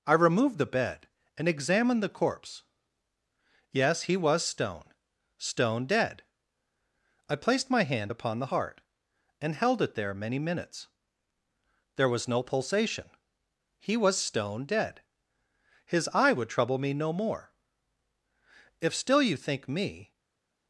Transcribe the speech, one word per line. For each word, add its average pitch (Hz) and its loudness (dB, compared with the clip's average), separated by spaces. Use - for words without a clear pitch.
I 151 6
removed 170 4
the 139 2
bed 113 -4
and 151 -2
examined 190 2
the 190 -4
corpse. - -4
Yes, 139 0
he 175 0
was 165 2
stone, - -6
stone 120 -2
dead. 190 -2
I 147 0
placed 240 0
my 240 2
hand 117 -2
upon 113 -4
the 135 -4
heart 139 -4
and 156 -2
held 233 0
it 147 0
there 101 -4
many 110 -4
minutes. 160 -6
There 135 4
was 120 -2
no 120 0
pulsation. 196 -2
He 208 -4
was 202 2
stone 107 -4
dead. 190 -4
His 170 0
eye 262 4
would 120 -2
trouble 127 2
me 139 -2
no 156 -2
more. 175 -4
If 165 0
still 277 2
you 202 2
think 135 -6
me 127 -6